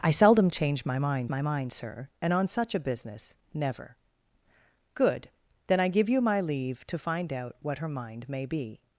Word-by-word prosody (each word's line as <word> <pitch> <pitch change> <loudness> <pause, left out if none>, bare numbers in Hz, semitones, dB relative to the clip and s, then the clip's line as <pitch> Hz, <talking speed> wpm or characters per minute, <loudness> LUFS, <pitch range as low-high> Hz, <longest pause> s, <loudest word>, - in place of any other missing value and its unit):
"I 160 - +5
seldom 210 +4 +8
change 145 -5 0
my 130 - -2
mind 135 -3 -1
my 135 - -3
mind, 140 -4 -2
Sir, 120 +3 -3
and 170 +1 +1
on 190 +1 +2
such 230 +3 -1
a 195 - +1
business, 115 -6 -5 0.2
never." 140 -6 -5 1.0
"Good! - - +2 0.4
Then 185 0 +4
I 185 - +4
give 210 +4 +3
you 260 +1 +4
my 215 -5 +3
leave 135 -7 -4
to 170 - -4
find 165 +1 -3
out 125 -3 -7
what 145 -1 -5
her 165 -1 -5
mind 120 -3 -9
may 135 -1 -5
be." 135 -8 -6
145 Hz, 195 wpm, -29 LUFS, 130-180 Hz, 1.0 s, seldom